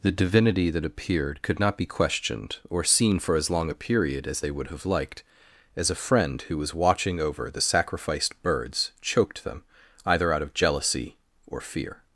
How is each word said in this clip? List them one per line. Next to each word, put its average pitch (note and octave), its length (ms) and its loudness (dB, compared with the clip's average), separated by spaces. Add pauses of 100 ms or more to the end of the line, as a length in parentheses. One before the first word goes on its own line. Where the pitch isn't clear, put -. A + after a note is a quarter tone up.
The G2 80 4
divinity F#2 600 4
that D#2+ 140 -2
appeared D2 580 -2
could - 160 -2
not G#2 180 2
be F2+ 80 -2
questioned - 720 -2 (140)
or E2+ 120 -2
seen G#2 360 4
for E2+ 160 0
as D#2 160 0
long E2 180 0
a D2 60 -4
period C#2 520 -2
as C#2 120 -6
they D2 100 -2
would C#2+ 200 -6
have - 160 -12
liked, F2 380 -2 (520)
as F2 160 0
a - 140 -6
friend D#2+ 380 2
who E2 140 -4
was D2 160 -4
watching F2+ 460 2
over D2 320 -4
the - 100 -6
sacrificed - 800 0
birds - 580 -2
choked - 440 0
them, - 200 -10 (400)
either F2 300 4
out D2+ 80 0
of C#2+ 140 -6
jealousy, C#2+ 600 0 (280)
or - 160 -8
fear. - 400 -6 (140)